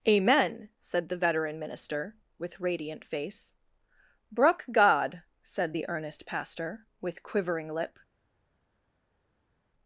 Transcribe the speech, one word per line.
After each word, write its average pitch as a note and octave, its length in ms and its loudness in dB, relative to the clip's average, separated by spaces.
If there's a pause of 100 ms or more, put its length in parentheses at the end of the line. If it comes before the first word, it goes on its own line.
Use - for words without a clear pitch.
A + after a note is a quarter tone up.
"Amen," G#3 600 4 (100)
said F3 300 -4
the F3+ 80 -2
veteran D#3+ 420 0
minister, D3+ 560 -6 (240)
with E3+ 200 -8
radiant E3 460 -4
face. - 500 -8 (800)
"Bruck C#4 400 4
God," E3+ 520 4 (180)
said E3 320 -4
the D#3+ 160 -4
earnest D#3 400 -8
pastor, E3 580 -6 (160)
with F3 220 -6
quivering E3 500 -2
lip. D#3+ 240 -6 (1900)